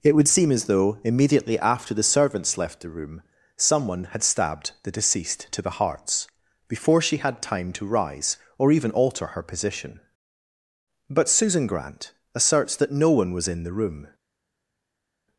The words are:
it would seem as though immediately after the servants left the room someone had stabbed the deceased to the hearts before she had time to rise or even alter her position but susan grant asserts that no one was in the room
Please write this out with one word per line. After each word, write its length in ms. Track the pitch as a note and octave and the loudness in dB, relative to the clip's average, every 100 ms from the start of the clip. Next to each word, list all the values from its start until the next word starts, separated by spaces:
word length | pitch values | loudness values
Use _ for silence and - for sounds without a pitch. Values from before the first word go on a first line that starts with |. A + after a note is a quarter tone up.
it 120 | D3+ | 6
would 120 | D3+ C#3+ | 6 6
seem 240 | - E3 | 4 4
as 140 | B2 | 2
though 320 | - G2 G2 G#2+ | 2 2 2 0
immediately 560 | A2+ B2 C#3 D3 - A2+ | -2 2 4 4 2 0
after 340 | A2 A#2+ - | 0 0 -2
the 100 | A2 | -2
servants 540 | G#2 C#3+ C#3+ G#2 E2 - | 2 4 2 0 -4 -4
left 240 | E2+ - | -6 -6
the 80 | E2+ | -12
room 320 | D#2+ D2+ E2 _ _ _ | -10 -10 -12 _ _ _
someone 500 | - - D3+ A#2 F2+ | -4 0 2 0 -6
had 180 | F2 G#2+ | -6 -2
stabbed 480 | - - E2 D2 - - | -2 0 -2 -2 -12 -10
the 80 | - | -8
deceased 560 | - - G2+ E2 - - | -4 -2 -2 -4 -10 -8
to 100 | - | -6
the 100 | F2 | -6
hearts 560 | - F#2+ C#2 - - - _ _ _ _ | -2 -4 -4 -6 -6 -6 _ _ _ _
before 340 | A#2 - E3 | -2 2 2
she 160 | D#3+ D3 | 2 -2
had 240 | C#3 A#2+ | -4 -6
time 320 | - F#2+ F2+ | -6 -4 -6
to 120 | F2 | -8
rise 520 | G2+ A2+ D#2+ C#2 - - _ _ | -2 -2 -2 -6 -6 -6 _ _
or 140 | C3+ | 4
even 200 | D#3 B2 | 4 2
alter 360 | G#2 B2+ - D#2+ | 0 0 -2 -8
her 160 | - | -8
position 560 | - E2+ G#2 - C#2 - _ _ _ _ _ _ _ _ _ _ _ | -10 -6 -6 -6 -14 -18 _ _ _ _ _ _ _ _ _ _ _
but 180 | C#3 B2 | 0 2
susan 400 | - A3 F3 A#2 | 2 2 0 0
grant 460 | F2+ C#2 C#2+ - _ _ | -4 -6 -16 -20 _ _
asserts 400 | - - D3+ - - | -2 2 2 0 -2
that 140 | D3 | -2
no 180 | C#3+ D#3+ | 2 4
one 220 | C#3 F2+ | 4 2
was 140 | F2+ E2+ | -2 -4
in 160 | E2+ | -6
the 100 | E2+ | -6
room 360 | G2 G#2 D2+ C#2+ _ _ _ _ _ _ _ _ _ _ _ _ | -4 -4 -6 -16 _ _ _ _ _ _ _ _ _ _ _ _